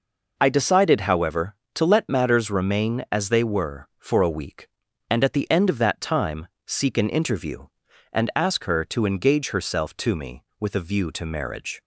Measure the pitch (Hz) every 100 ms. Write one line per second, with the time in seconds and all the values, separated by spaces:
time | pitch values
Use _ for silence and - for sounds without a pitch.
0 | _ _ _ _ 139 135 - 185 190 123
1 | 98 87 82 80 90 _ _ - 165 214
2 | - 135 123 120 107 98 95 101 110 120
3 | - 107 101 117 117 101 78 69 - _
4 | - 113 87 76 71 - - _ _ _
5 | _ 117 131 143 - 165 202 123 110 -
6 | - 156 90 78 82 _ - - 135 -
7 | 107 151 165 95 80 60 69 _ _ _
8 | _ - 113 - 185 - - 82 80 -
9 | 104 95 131 147 143 98 - 85 78 -
10 | 117 87 65 64 _ _ 104 101 85 101
11 | 85 - 80 80 64 55 - -